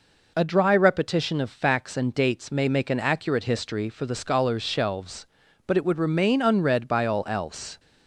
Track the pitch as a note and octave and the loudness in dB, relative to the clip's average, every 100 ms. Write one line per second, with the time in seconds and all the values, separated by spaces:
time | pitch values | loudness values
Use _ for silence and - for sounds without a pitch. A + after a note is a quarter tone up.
0 | _ _ _ E3 E3 F3 F#3+ G3+ F#3 F3+ | _ _ _ -4 0 2 4 6 6 4
1 | - E3+ - D#3 B2+ - C#3+ B2+ - - | 0 -2 0 -2 -2 0 2 2 -2 -2
2 | B2+ B2+ C3 A#2 - C#3+ C#3 C#3 C3 B2+ | -2 2 0 0 -4 -2 0 0 0 -2
3 | A#2+ D#3+ - B2+ B2+ A#2 - G#2+ A2 - | 0 -2 0 -2 0 -4 -4 -4 -4 -6
4 | B2 A#2+ - C3 B2+ A#2 - - A2 F#2+ | -8 -6 -2 0 0 -2 -4 -2 -2 -4
5 | F#2 - - _ _ _ - F3+ D#3 D#3+ | -10 -18 -18 _ _ _ -2 0 0 0
6 | D#3+ D#3+ G3+ C4+ A#3 G#3+ D3+ B2 B2 A#2 | 0 2 2 2 2 2 2 0 2 0
7 | A#2 G#2 G2 G#2+ D#2+ - - - _ _ | 2 0 -2 -4 -4 -10 -14 -16 _ _